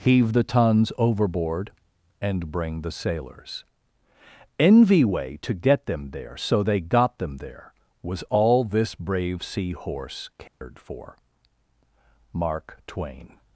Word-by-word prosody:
Heave 125 -3 +4
the 120 -1 +4
tons 115 -2 +3
overboard 100 -6 -1 0.5
and 95 -6 -4
bring 80 -1 -5
the 85 +1 -7
sailors." 80 -7 -8 0.9
Envy 195 - +8
way 75 - -4
to - - -3
get 135 +10 +2
them 70 -1 -6
there - - -12
so 105 - 0
they 105 -1 +1
got 120 +8 +1
them 75 -7 -7
there, - - -16 0.3
was 90 +1 -7
all 115 +4 +4
this 110 0 -2
brave 90 0 -4
sea 90 -3 -5
horse 70 -5 -10
cared - - -18
for. - - -15 1.1
MARK 80 -2 -5
TWAIN. - - -11
100 Hz, 130 wpm, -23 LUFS, 85-115 Hz, 1.1 s, Envy